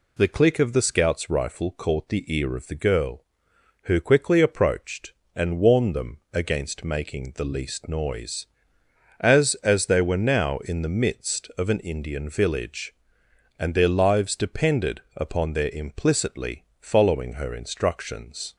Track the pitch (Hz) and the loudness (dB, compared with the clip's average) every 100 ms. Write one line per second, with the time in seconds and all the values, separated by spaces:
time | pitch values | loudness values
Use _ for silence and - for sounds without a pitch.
0 | _ - 98 - 160 160 127 123 - - | _ 0 0 4 2 4 2 2 2 2
1 | 82 76 - 76 62 - 87 - - 78 | 2 0 -2 -2 -2 -4 -6 -4 -2 -2
2 | - 104 - 78 67 64 - 76 104 90 | -2 -6 -2 -2 -2 -4 -8 -2 2 2
3 | 67 65 _ _ _ _ _ _ - 85 | 0 -8 _ _ _ _ _ _ -2 -2
4 | - 135 - 170 160 - 80 62 - - | 4 2 4 2 2 2 0 0 -10 -16
5 | - _ _ - 87 85 107 127 117 71 | -16 _ _ -4 -2 4 4 4 2 -4
6 | 60 69 _ 87 85 76 69 - 82 76 | -6 -12 _ -6 -2 -4 -4 -8 -6 -6
7 | 73 71 65 - 71 69 64 - - 80 | -6 -10 -10 -6 -6 -4 -8 -12 -8 -6
8 | 73 58 58 - - _ _ _ _ _ | -4 -6 -10 -12 -14 _ _ _ _ _
9 | _ _ 113 139 143 - 107 101 - 92 | _ _ 4 6 4 0 2 2 4 2
10 | 87 92 117 131 73 69 - 85 80 98 | 4 2 2 0 0 -4 -4 -4 -2 0
11 | 120 - - - - - 92 107 87 78 | 0 -2 -8 -8 -8 -6 -2 -2 -4 -8
12 | 73 71 76 - 95 69 57 - - _ | -6 -8 -6 -2 0 0 -6 -12 -14 _
13 | _ _ _ _ _ _ 87 87 90 90 | _ _ _ _ _ _ -2 4 4 4
14 | 95 104 98 - 104 - 160 143 87 - | 4 4 0 -4 -4 0 0 2 -2 -6
15 | _ - 76 87 80 78 73 76 73 - | _ -8 -4 -2 -2 -2 -4 -4 -10 -2
16 | 156 151 - - 62 60 _ _ - 110 | 0 0 -4 -8 -10 -10 _ _ 0 4
17 | 104 71 62 65 67 60 58 - 92 - | 4 2 -4 -6 -8 -8 -12 -2 -2 -2
18 | - 55 57 - - | -12 -12 -14 -14 -14